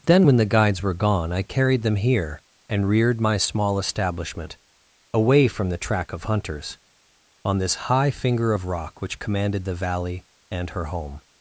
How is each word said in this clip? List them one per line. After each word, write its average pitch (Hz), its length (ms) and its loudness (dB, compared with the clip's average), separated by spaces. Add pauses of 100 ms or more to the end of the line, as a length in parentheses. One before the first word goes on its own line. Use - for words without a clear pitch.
Then 180 200 8
when 135 120 8
the 113 80 4
guides 104 360 2
were 98 120 0
gone 87 400 0
I 95 100 -2
carried 131 380 0
them 107 160 0
here, 98 420 -2 (300)
and 101 180 0
reared 113 320 2
my 110 160 2
small 101 440 0
establishment, 87 760 -6 (560)
away 123 360 4
from 95 200 -2
the 87 80 -2
track - 360 -4
of 85 100 -10
hunters, 95 540 -4 (680)
on 98 140 0
this - 320 -2
high 135 220 2
finger 117 420 0
of 95 140 -2
rock 85 360 -8
which - 180 -8
commanded 101 460 -2
the 95 100 -4
valley 90 500 -4 (260)
and 90 200 -4
her 87 140 -6
home. 76 360 -8 (200)